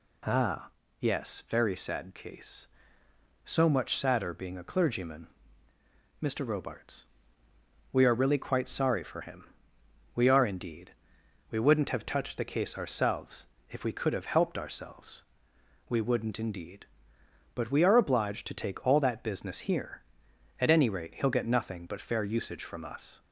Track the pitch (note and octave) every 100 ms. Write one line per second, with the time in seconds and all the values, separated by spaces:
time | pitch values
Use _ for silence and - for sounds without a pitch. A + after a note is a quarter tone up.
0 | _ _ - B2 A2+ D2+ - _ _ _
1 | A2+ F2+ - - - A#2 A2+ F2+ - D#2+
2 | F2+ - - - - - - _ - _
3 | _ _ _ _ - - E3 C3+ - -
4 | C3 B2 F#2 E2+ F#2 F#2 - F#3 E3 A2
5 | E2+ D#2+ E2 _ - - _ _ _ _
6 | _ _ D3 - B2 G2+ - - - -
7 | _ _ _ _ _ _ _ _ _ C3
8 | B2+ A#2 C3+ C#3+ - C3 B2+ - C3+ G#2
9 | D#2+ E2+ E2 F2 - _ _ _ _ -
10 | - - B2 C3+ A#2 F#2 F2 D#2+ F#2 _
11 | _ _ _ _ _ A2 B2 D3+ C#3 A#2+
12 | - C#3 - - A#2 A#2 G#2 - F2+ -
13 | B2+ E2+ D#2 - - _ _ - A2+ G#2+
14 | D#3+ G#2+ - E3 E3+ - D#2 - E2+ -
15 | - - _ _ _ _ _ _ _ A#2
16 | A2 A#2+ A2 G#2+ A2+ G2+ E2 G2+ - _
17 | _ _ - _ _ - A2+ C#3+ F3+ A#3
18 | G3 B2 G#2 G2+ - - G#2 F#2 B2+ D3
19 | C3+ A#2 A2+ G2 G2 - - E3+ - -
20 | _ _ - _ - - B2+ D#3+ B2 G2
21 | E2 - C3+ B2 A2 A#2+ - F2 F2 G2+
22 | - A#2 G2+ A2+ - G#2+ - E2 D2+ -
23 | - - _